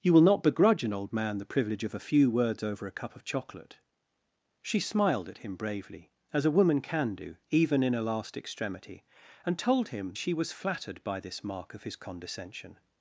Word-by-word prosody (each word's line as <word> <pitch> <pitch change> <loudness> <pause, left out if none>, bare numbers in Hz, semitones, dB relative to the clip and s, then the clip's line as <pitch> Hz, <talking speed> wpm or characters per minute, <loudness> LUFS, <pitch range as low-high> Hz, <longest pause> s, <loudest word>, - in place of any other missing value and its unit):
You 180 - +6
will 165 - +12
not 195 +4 +8
begrudge 205 - +5
an 110 -3 -1
old 100 +1 -6
man 110 -2 -1
the 100 - -7
privilege 110 -2 -1
of 110 - -4
a - - -5
few 145 -4 +4
words 115 -2 +1
over 105 -1 -4
a 95 - -12
cup - - -8
of - - -20
chocolate?" - - -7 0.8
She 215 - 0
smiled 205 -1 +1
at - - -13
him 100 -5 -9
bravely, 105 -2 -8 0.2
as 150 0 +1
a 155 - +5
woman 165 -5 +5
can 135 - -2
do, 90 -3 -12 0.2
even 155 -4 +4
in 125 -1 +2
a 115 - -2
last 110 -1 -4
extremity, - - -8 0.4
and 175 0 -1
told 250 -2 +2
him 100 -7 -7
she 175 - -2
was 165 -1 -2
flattered 190 -2 -5
by 100 -2 -4
this 95 +1 -9
mark 95 -3 -8
of - - -15
his - - -7
condescension. 90 -1 -11
120 Hz, 210 wpm, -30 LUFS, 100-165 Hz, 0.8 s, will